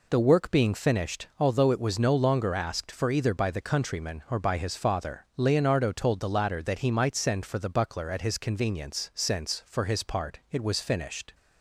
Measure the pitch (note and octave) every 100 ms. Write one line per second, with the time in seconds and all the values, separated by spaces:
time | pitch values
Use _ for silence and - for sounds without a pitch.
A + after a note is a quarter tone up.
0 | _ B2+ A#2 F3 - D3+ A2+ G2+ D3+ A2+
1 | E2+ - - _ C#3+ A#2+ C3+ A#2+ A2+ F#2+
2 | A#2+ C#3+ B2+ C3+ G#2+ F2+ E2+ - - -
3 | B2 C#3+ B2 F#2 F#2+ F#2+ - D3 B2+ E2
4 | D#2+ D#2+ - A#2 F#2+ F2+ F2+ - A2+ F#2
5 | E2+ - _ - B2+ D3 C#3 C3+ A#2+ -
6 | B2+ G2+ G2+ G#2 G#2 E2+ D#2+ F#2+ C3 A#2
7 | C3+ - - G2 - G#2+ F#2+ G2+ A2+ -
8 | D#2+ F#2 G2 - - G#2 A2+ F#2 C#2 -
9 | - - - F#2 - - - - G2+ G#2+
10 | - F#2+ D2+ - _ C#3 G#2+ G2 - G#2
11 | D2 - - _ _ _